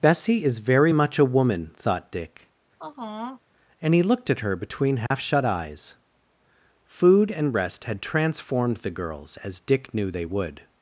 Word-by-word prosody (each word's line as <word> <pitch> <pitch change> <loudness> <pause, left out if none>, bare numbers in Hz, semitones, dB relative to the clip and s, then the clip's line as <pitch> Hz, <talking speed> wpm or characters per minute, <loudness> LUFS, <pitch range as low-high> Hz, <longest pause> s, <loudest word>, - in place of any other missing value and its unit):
Bessie 165 +9 +4
is 130 -5 +1
very 130 +8 +5
much 150 -2 +2
a 145 - +8
woman," 125 -11 +1
thought - - -3
Dick; - - -11 1.3
and 160 +1 +3
he 175 - +6
looked 245 +5 0
at - - +1
her 100 -3 -2
between 135 +9 -2
half 125 +3 -2
shut 140 +1 +1
eyes. 85 - -5 0.9
Food 195 +4 +5
and 150 - -2
rest 90 -5 -3
had 105 -5 -6
transformed 145 -7 -1
the 95 - -7
girls, 80 -4 -9
as 95 -2 -10
Dick 135 +4 -1
knew 100 -3 -2
they 90 -2 -6
would. 85 -4 -6
130 Hz, 160 wpm, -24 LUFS, 95-155 Hz, 1.3 s, a